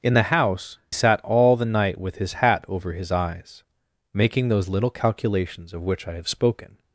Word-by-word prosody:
In 120 +1 +2
the 115 -4 +4
House 95 -1 +1
sat - - +4
all 125 +2 +6
the 120 - -2
night 105 -4 0
with 95 0 -8
his 95 -3 -5
hat - - +3
over 90 -2 -6
his 90 +1 -9
eyes, 90 -1 -4 0.5
making 115 +5 +1
those 100 -4 +1
little 100 +6 0
calculations 95 -7 -2
of 85 0 -10
which 95 0 -4
I 85 - -8
have 85 +1 -9
spoken. 120 -2 -1
95 Hz, 190 wpm, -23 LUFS, 90-115 Hz, 0.5 s, all